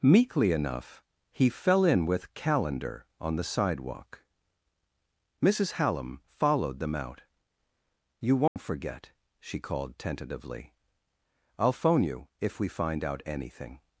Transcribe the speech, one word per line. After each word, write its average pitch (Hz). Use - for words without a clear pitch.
Meekly 147
enough 71
he 131
fell 185
in 104
with 90
Calendar 71
on 80
the 85
sidewalk. 69
Missus 127
Hallam 69
followed 98
them 76
out. 65
"You 120
won't 135
forget?" 71
she -
called 69
tentatively. 65
"I'll 123
'phone 160
you 69
if -
we 101
find 80
out 71
anything." 67